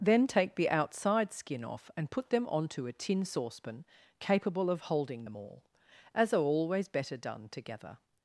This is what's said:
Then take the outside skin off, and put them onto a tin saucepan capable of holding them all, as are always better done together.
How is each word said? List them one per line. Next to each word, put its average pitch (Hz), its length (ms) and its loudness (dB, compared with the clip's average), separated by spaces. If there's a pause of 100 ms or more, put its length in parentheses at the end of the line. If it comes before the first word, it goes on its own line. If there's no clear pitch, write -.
Then 226 220 8
take 190 300 2
the 175 140 2
outside 202 640 2
skin 123 320 -8
off, 113 320 -10
and 156 140 -4
put - 220 -4
them 240 160 2
onto 156 400 -2
a 120 60 -8
tin 190 300 -2
saucepan 127 640 -6 (340)
capable 190 520 2
of 170 100 0
holding 127 460 -2
them 107 120 -12
all, 101 300 -14 (500)
as 226 200 4
are 180 80 6
always 165 460 2
better 139 280 -2
done 113 320 -8
together. 107 480 -12 (280)